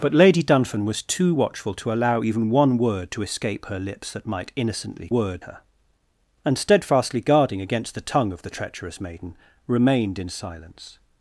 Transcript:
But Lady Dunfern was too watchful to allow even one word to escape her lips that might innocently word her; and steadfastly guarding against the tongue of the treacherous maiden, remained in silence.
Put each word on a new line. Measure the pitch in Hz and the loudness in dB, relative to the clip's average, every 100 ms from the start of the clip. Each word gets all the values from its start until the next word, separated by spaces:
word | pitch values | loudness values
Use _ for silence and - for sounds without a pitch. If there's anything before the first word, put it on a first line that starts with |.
But | 143 | 4
Lady | 151 190 170 | 8 8 6
Dunfern | 147 139 123 104 | 4 4 4 -2
was | 104 107 | -2 -4
too | - - 180 | -6 0 2
watchful | 156 107 - 107 | 2 0 -2 -8
to | 95 117 | -6 -4
allow | 113 120 117 | 0 0 2
even | 113 110 110 | 0 0 2
one | 131 143 120 | 4 4 4
word | 120 98 90 | 0 -2 -6
to | - | -8
escape | 101 - 113 104 - | -6 -4 -6 -6 -8
her | 95 | -8
lips | 98 101 - | -8 -10 -12
that | 107 110 | -10 -6
might | 95 95 - | -6 -6 -4
innocently | 117 98 110 - 85 | -4 -4 -10 -12 -2
word | 120 101 90 | 0 0 -6
her; | - - _ _ _ _ _ _ _ _ | -14 -20 _ _ _ _ _ _ _ _
and | 156 131 | -2 -2
steadfastly | - 202 - 135 - 127 | 4 4 6 2 2 -2
guarding | 123 147 131 98 | 4 4 4 -2
against | 95 117 117 | -4 -4 -4
the | - | -12
tongue | - 147 107 | -2 0 0
of | 87 | -4
the | 101 | -10
treacherous | - - - 90 - | -10 -10 -10 -12 -10
maiden, | 92 85 87 - _ _ - | -12 -10 -14 -16 _ _ -2
remained | 120 123 135 104 92 | 2 4 4 0 -4
in | 87 | -8
silence. | - 95 82 82 - - - _ _ | -10 -12 -12 -18 -20 -20 -20 _ _